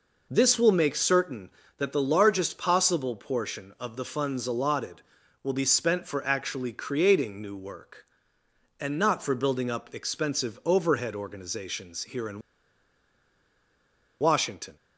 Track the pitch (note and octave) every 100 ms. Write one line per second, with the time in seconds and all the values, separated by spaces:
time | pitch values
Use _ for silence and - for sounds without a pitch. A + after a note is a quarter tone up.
0 | _ _ _ C#3 F3 - A#3 F3+ D#3 -
1 | - F3+ F3+ A#2 F2+ _ _ _ C#3 C#3+
2 | C3+ D#3+ G#3+ G3 E3+ - F3+ F3+ - E3+
3 | C3 A2 - B2+ G#2 - F#2+ - B2 A2+
4 | B2+ D3+ C#3+ C3 A#2 A#2+ C#3 C#3+ G#2+ -
5 | _ _ _ _ C3+ C3 C3+ - E3+ F3+
6 | - C#3+ C3+ C3+ - C3+ B2+ A2 - C#3+
7 | F#3+ F#3 A#2 G2+ G#2 G2 F#2+ F2 - -
8 | _ _ _ _ _ _ _ _ C#3+ D3+
9 | G#3 E3 - B2+ C#3 B2+ B2 A#2+ - A2
10 | - - D3+ C#3 B2 G#2 E3 F#3+ E3 C3
11 | A#2+ G2+ G2 G2 F2+ A2 F#2+ - F#2 E2+
12 | - B2+ A2 G2+ - _ _ _ _ _
13 | _ _ _ _ _ _ _ _ _ _
14 | _ _ D3+ D3+ - F#2 - D2+ _